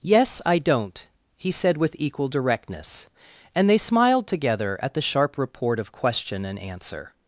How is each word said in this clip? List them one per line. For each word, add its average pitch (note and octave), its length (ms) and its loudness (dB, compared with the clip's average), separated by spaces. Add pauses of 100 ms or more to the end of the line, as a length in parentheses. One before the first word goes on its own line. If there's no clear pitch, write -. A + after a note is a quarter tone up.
"Yes, G#3+ 440 2
I F3 140 4
don't," B2 480 -2 (300)
he F#3 140 -6
said F3 260 0
with D3+ 220 0
equal C#3+ 280 -2
directness; B2 800 -4 (460)
and F#3+ 160 4
they G#3+ 80 6
smiled A#3+ 500 2
together A2 540 -2
at C3+ 120 -6
the D#3 80 -2
sharp - 360 0
report A#2+ 420 -2
of G#2 140 -8
question G#2 540 -4
and G2 140 -6
answer. F2+ 540 -12 (140)